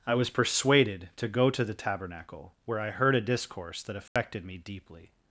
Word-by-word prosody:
I 120 - +1
was 120 -1 +1
persuaded 125 -7 +3
to 120 - -3
go 125 +4 +3
to 130 -1 -1
the 110 -2 -6
Tabernacle, 90 -3 -8
where 115 -2 -3
I 105 0 -4
heard 130 +5 +3
a 125 - +3
discourse 115 -7 -5
that - - -10
affected - - -5
me 95 +1 -13
deeply. 90 -2 -16
110 Hz, 190 wpm, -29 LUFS, 95-125 Hz, -, persuaded